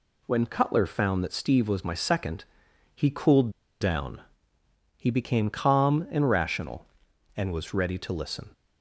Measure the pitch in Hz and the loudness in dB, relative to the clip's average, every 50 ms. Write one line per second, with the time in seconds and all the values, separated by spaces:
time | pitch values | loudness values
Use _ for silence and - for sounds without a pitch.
0 | _ _ _ _ _ - 127 117 117 - - - - - - 113 98 - - - | _ _ _ _ _ -2 0 0 0 -2 0 -2 0 2 4 2 2 2 0 0
1 | 104 98 95 92 90 - - - - - 135 127 117 104 101 92 - 85 85 - | 0 2 2 0 -2 -4 -6 -4 0 2 4 4 4 2 -2 -2 -2 -6 -6 -6
2 | - - 170 165 - 80 85 101 - _ _ _ _ _ _ _ _ _ _ - | 0 0 0 0 0 -6 -8 -8 -10 _ _ _ _ _ _ _ _ _ _ -2
3 | 143 143 143 - - 160 143 147 127 113 - _ _ _ _ _ - 95 82 73 | -2 0 0 2 4 6 6 6 6 2 -4 _ _ _ _ _ -2 0 0 0
4 | 69 62 55 - - _ _ _ _ _ _ _ _ _ _ _ _ _ _ _ | -4 -6 -10 -14 -18 _ _ _ _ _ _ _ _ _ _ _ _ _ _ _
5 | - 127 117 127 117 - 127 113 107 107 - - - 139 139 139 139 143 147 151 | -4 -2 -2 -2 -2 0 0 0 0 -2 -4 0 2 2 4 4 4 2 2 0
6 | 175 285 - - 147 131 104 90 80 - - - 82 65 60 - - _ _ _ | -2 -4 -2 -2 2 2 2 2 0 -2 -4 -8 -8 -10 -10 -14 -16 _ _ _
7 | _ _ _ _ _ _ _ - 98 95 87 82 - - - 95 90 87 92 92 | _ _ _ _ _ _ _ -6 -4 -4 -4 -6 -6 -4 -2 -2 -2 -2 -4 -6
8 | - - 92 80 76 - - - - - - _ _ _ _ _ | -6 -6 -6 -6 -6 -8 -10 -12 -12 -18 -20 _ _ _ _ _